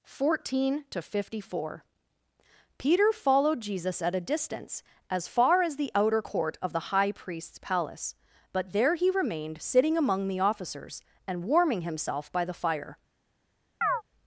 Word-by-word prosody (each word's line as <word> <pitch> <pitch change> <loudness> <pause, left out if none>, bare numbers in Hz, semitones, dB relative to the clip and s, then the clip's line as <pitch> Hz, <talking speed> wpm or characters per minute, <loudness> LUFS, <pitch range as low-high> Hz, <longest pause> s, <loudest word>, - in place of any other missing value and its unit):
Fourteen 280 -1 0
to 175 - -4
fifty 205 +4 -5
four - - -6 0.9
Peter 370 +10 +5
followed 285 - +3
Jesus 185 -4 -3
at 175 +2 0
a 185 - 0
distance, 305 - -4 0.3
as 185 -2 -1
far 295 +10 +5
as 335 -5 0
the 285 -1 -3
outer 220 +2 +4
court 160 -7 -2
of 185 - -3
the 165 +3 -4
High 200 +1 +4
Priest's 170 -4 -10
palace. 180 -5 -3 0.4
But 185 +1 -3
there 255 +11 +4
he 360 +2 +3
remained 160 - -2
sitting 305 +6 +4
among 195 -11 +2
the 190 -1 -2
officers, 190 -7 -2 0.3
and 180 -2 -4
warming 295 - +4
himself 155 -3 -4
by 180 -1 0
the 180 - -5
fire. 165 -3 -3
205 Hz, 145 wpm, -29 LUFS, 180-285 Hz, 0.9 s, Peter